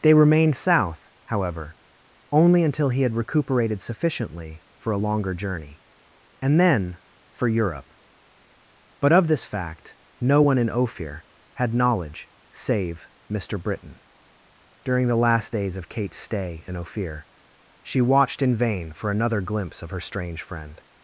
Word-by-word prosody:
They 155 0 +8
remained 155 0 +6
south, 110 - +1 0.2
however, 80 -5 -4 0.5
only 170 +3 +6
until 150 -2 +1
he 130 +2 +1
had 125 -3 +1
recuperated 115 -3 0
sufficiently 85 - -4
for 115 - -4
a 100 -1 -1
longer 105 -3 -1
journey, 85 -6 -7 0.6
and 145 +5 +4
then 105 - +3 0.3
for 125 - -1
Europe, 100 - -2 1.1
but 140 +2 +4
of 175 -1 +7
this 155 -6 +2
fact 85 -6 -8 0.3
no 140 +4 +5
one 145 -3 +5
in 120 -1 +2
Ophir 90 - -4 0.3
had 125 -2 -1
knowledge 115 -11 0 0.2
save 85 -4 -3 0.2
Mister 105 0 -3
Britton. 85 - -7 0.8
During 125 0 +1
the 120 -1 +2
last 115 -1 +2
days 100 -5 -3
of 85 -3 -10
Kate's 105 -4 -4
stay 90 -6 -4
in 90 - -7
Ophir 85 -3 -7 0.6
she 130 - -1
watched 135 +2 +3
in 125 -2 +3
vain 105 -8 -2
for 105 +6 -5
another 110 0 0
glimpse 95 -3 -5
of 85 - -10
her 95 - -6
strange 85 -3 -5
friend. 80 -4 -12
110 Hz, 145 wpm, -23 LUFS, 90-125 Hz, 1.1 s, They